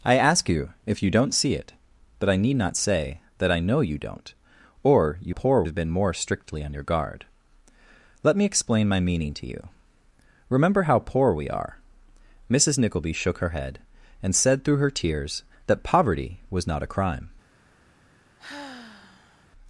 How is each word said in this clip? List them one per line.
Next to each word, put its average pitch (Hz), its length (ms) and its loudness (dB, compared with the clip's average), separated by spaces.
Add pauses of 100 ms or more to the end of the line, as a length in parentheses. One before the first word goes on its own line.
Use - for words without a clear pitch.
I 123 120 4
ask 143 340 2
you 78 220 -2 (160)
if 107 160 -2
you 95 80 2
don't 123 220 2
see 135 200 0
it, - 200 -8 (460)
but 98 100 2
I 95 60 4
need 120 220 2
not 101 180 0
say 78 440 -2 (180)
that 92 140 0
I 87 80 2
know 107 220 0
you 76 180 -2
don't, - 340 -14 (480)
or 90 400 4
you 87 140 -6
poor 127 360 2
have 80 100 -6
been 82 140 -2
more 90 240 0
strictly - 500 -6
on 73 120 -8
your 71 80 -10
guard. 71 420 -4 (960)
Let 151 160 4
me 208 80 2
explain 113 420 0
my 95 120 2
meaning 85 360 0
to - 120 -12
you. - 220 -12 (800)
Remember 180 360 4
how 143 160 4
poor 131 340 2
we 76 160 -4
are.' 50 280 -8 (720)
Missus 139 280 2
Nickleby 87 360 0
shook - 260 -4
her 90 100 -2
head, 67 300 -8 (420)
and 92 140 0
said, 135 280 2
through 147 140 2
her 139 140 0
tears, 78 500 -4 (240)
that - 180 0
poverty 90 560 0 (120)
was 90 160 -4
not 78 160 -4
a - 40 -8
crime. 90 440 -4 (2500)